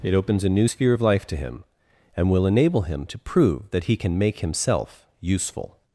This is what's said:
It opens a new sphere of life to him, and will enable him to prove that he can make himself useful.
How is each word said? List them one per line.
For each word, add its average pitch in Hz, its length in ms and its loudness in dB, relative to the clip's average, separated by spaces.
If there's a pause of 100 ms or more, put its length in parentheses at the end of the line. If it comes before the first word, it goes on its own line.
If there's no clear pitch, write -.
It 95 120 0
opens 95 280 2
a 101 60 0
new 104 180 2
sphere 123 300 0
of 120 100 0
life 104 260 2
to 78 100 -8
him, 64 260 -10 (540)
and 90 120 2
will 92 160 4
enable 127 380 2
him 73 240 -6
to - 100 -14
prove 104 540 0
that 90 140 -2
he 117 100 2
can 90 220 -2
make 104 220 0
himself - 680 -4 (160)
useful. - 580 -4 (160)